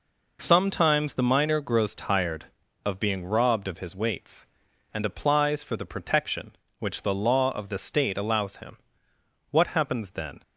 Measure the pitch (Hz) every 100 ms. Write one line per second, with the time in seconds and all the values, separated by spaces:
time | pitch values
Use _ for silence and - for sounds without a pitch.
0 | _ _ _ _ - 170 196 - 160 151
1 | 147 - 123 135 156 151 139 117 107 -
2 | - 98 87 80 - _ _ _ 104 95
3 | 104 95 90 110 123 113 98 85 90 95
4 | 113 98 - - - _ _ _ _ 107
5 | 104 - 143 147 147 147 - 110 98 101
6 | - 151 - - 110 _ _ _ 104 -
7 | 104 98 110 131 131 - 101 101 - 147
8 | 123 95 107 110 101 - - - _ _
9 | _ _ _ _ _ 151 175 165 147 123
10 | 101 - 76 82 _